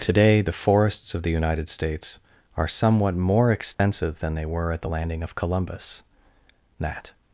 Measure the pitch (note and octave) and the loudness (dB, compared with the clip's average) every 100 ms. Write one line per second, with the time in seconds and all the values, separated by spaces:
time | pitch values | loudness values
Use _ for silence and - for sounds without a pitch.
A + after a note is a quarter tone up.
0 | - G2+ G#2+ G#2+ F#2+ - - G2+ G#2+ - | 2 4 6 4 2 -2 2 4 4 0
1 | - G2+ E2+ E2 D#2+ D#2+ D#2 - D#2+ D#2 | -4 -4 -2 0 0 -2 -2 -2 -4 -2
2 | - - _ _ _ - D#2+ - A2+ G#2+ | -4 -6 _ _ _ -4 -2 2 4 4
3 | G2+ F2+ F#2 G#2 A#2+ G#2+ - - G2+ - | 2 0 2 4 4 2 -2 0 0 2
4 | E2 D#2 D#2+ D#2+ D#2 E2 E2+ E2 E2 D#2+ | -4 -4 -4 -4 -4 -2 -2 -4 -4 -4
5 | E2 E2 E2+ - E2+ F#2 F2 E2+ - - | -4 -6 -8 -6 -2 -2 -4 -6 -8 -10
6 | _ _ _ _ _ _ _ _ D#2 - | _ _ _ _ _ _ _ _ -8 -8
7 | - _ _ | -16 _ _